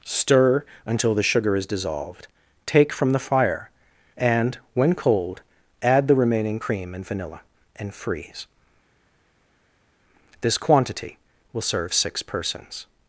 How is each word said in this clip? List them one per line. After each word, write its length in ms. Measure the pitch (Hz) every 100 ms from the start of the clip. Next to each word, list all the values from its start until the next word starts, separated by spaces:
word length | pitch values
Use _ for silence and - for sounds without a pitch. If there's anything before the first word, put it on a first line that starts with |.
Stir 600 | - - - 135 131 135 - -
until 280 | - 113 113
the 100 | 104
sugar 320 | 101 120 107
is 120 | 98 92
dissolved, 600 | 98 92 76 78 90 - _ _ _
take 260 | - 151 147
from 200 | - 131
the 100 | 131
fire, 480 | - 135 110 82 - _ _ _ _ -
and, 400 | 123 117 117 - _
when 200 | 123 143
cold, 480 | 180 131 104 87 - _ _ _ _
add 240 | 123 131 139
the 100 | 135
remaining 440 | 120 113 110 110
cream 360 | - 104 90
and 120 | 92 92
vanilla, 360 | 101 85 80 _ _ _ -
and 160 | 101
freeze. 520 | - - 80 - - - _ _ _ _ _ _ _ _ _ _ _ _ _ _ _ _ _ _ -
This 160 | 117 -
quantity 640 | - 147 127 - 73 - _ _ _
will 100 | 117
serve 320 | - 98 87
six 280 | - 98 -
persons. 640 | - 92 82 - - - - _